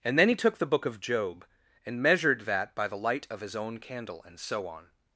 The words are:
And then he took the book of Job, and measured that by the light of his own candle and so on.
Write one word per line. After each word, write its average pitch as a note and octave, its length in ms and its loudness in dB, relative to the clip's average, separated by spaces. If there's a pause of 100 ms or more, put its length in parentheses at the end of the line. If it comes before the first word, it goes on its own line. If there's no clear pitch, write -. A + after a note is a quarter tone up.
And B2+ 140 2
then F#3 120 8
he A#3+ 80 4
took - 240 2
the - 80 2
book C#3+ 180 2
of A2 160 -4
Job, G2 440 -2 (400)
and A#2+ 180 -6
measured D3+ 400 4
that G2+ 340 -2
by G#2 120 0
the G2+ 100 -6
light A#2 340 -2
of G#2 100 -8
his G#2 160 -8
own A2 220 -6
candle A2+ 460 -12
and F2 140 -20
so G#2 280 -6
on. E2 240 -14 (240)